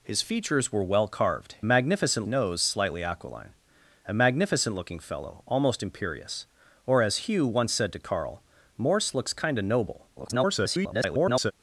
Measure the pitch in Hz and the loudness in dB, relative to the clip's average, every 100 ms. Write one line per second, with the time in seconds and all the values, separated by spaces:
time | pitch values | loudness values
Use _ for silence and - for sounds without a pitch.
0 | - 104 - 226 - 147 120 107 92 101 | -4 -4 -2 -4 0 0 2 -2 4 4
1 | 107 - 101 65 - - 110 123 131 196 | 2 2 2 2 -6 -6 4 4 4 0
2 | 156 - 101 135 104 87 - 107 98 82 | 0 0 0 0 0 0 -2 0 0 0
3 | 85 87 67 57 - - _ _ _ _ | -4 -6 -10 -14 -16 -20 _ _ _ _
4 | - 107 123 131 196 156 117 95 85 85 | -4 4 4 4 2 2 0 -4 -6 -10
5 | - 73 71 - - 127 143 - 98 - | -8 -8 -8 -14 -2 2 2 2 -6 -4
6 | 92 73 - - - _ - _ - 127 | -6 -6 -10 -12 -14 _ -20 _ 2 4
7 | 107 - - 208 131 113 113 - 104 85 | 4 0 -2 0 2 2 0 0 -2 -4
8 | - 92 69 - _ _ _ - 123 202 | -4 -2 -2 -8 _ _ _ -4 0 2
9 | - 131 - - 160 123 98 120 98 - | 0 -4 -4 -4 -2 0 2 0 0 -8
10 | - - 71 117 190 151 101 175 196 214 | -18 -18 -4 0 2 2 0 0 -2 -2
11 | 226 98 180 123 104 - | -2 0 2 2 0 -4